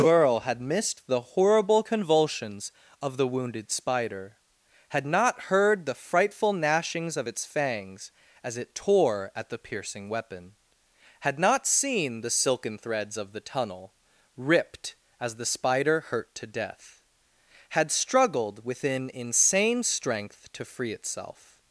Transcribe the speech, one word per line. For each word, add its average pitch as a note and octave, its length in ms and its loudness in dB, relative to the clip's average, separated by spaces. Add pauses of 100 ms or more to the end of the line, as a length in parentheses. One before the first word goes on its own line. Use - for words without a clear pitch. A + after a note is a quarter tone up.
Burl D3+ 380 6
had A#2+ 200 -2
missed D3+ 460 -2
the B2+ 160 2
horrible G#3 640 4
convulsions D#3 880 0 (300)
of C3+ 160 -4
the C3+ 100 2
wounded B2 420 -4
spider, G#2 680 -4 (520)
had C#3 160 -2
not G3+ 420 2
heard G3 380 4
the B2+ 80 -4
frightful G#3 580 0
gnashings E3 640 -2
of B2 120 -4
its - 200 -8
fangs G#2 680 -6 (300)
as A#2+ 160 -8
it - 160 -12
tore A#2+ 600 2
at A2 140 -8
the A#2 80 -8
piercing G2+ 540 -10
weapon, F#2+ 420 -8 (680)
had C#3 180 -2
not A3+ 280 2
seen D#3+ 540 0
the A#2 80 -6
silken A#2 480 0
threads G#2+ 400 -4
of G2+ 160 -8
the G#2 80 -8
tunnel G2 540 -6 (420)
ripped - 600 0 (220)
as A#2 180 -6
the A#2 100 -8
spider C#3 540 0
hurt - 340 -6
to - 120 -12
death - 560 -10 (680)
had D#3 200 0
struggled A#2+ 720 0
within C3 460 -2
insane G3 720 2
strength - 680 -4
to B2 120 -10
free A#2 280 -6
itself. - 680 -12 (100)